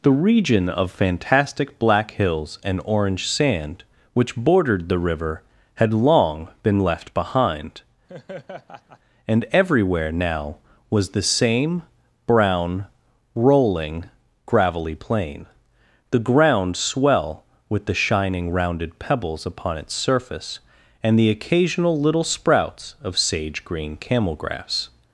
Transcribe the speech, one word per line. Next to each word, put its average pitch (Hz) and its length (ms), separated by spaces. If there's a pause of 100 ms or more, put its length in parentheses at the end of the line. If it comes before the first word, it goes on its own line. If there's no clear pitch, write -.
The 143 80
region 147 560
of 90 220
fantastic 131 880
black 107 340
hills 80 520
and 95 220
orange 101 440
sand 87 540 (300)
which 123 220
bordered 120 540
the 92 80
river 82 460 (320)
had 110 180
long 110 560 (140)
been 101 160
left 87 340
behind, 85 680 (1400)
and 113 260
everywhere 98 600
now 80 460 (340)
was 101 180
the 101 140
same 135 580 (460)
brown, 95 580 (480)
rolling, 98 720 (400)
gravelly 85 500
plain, 90 520 (640)
the 127 80
ground 117 580
swell 110 680 (240)
with 104 180
the 98 80
shining 92 560
rounded 85 480
pebbles 90 480
upon 87 320
its - 160
surface, - 640 (460)
and 113 120
the 113 140
occasional 170 680
little 156 240
sprouts - 760
of 95 160
sage 78 480
green 78 320
camel 104 380
grass. - 540 (260)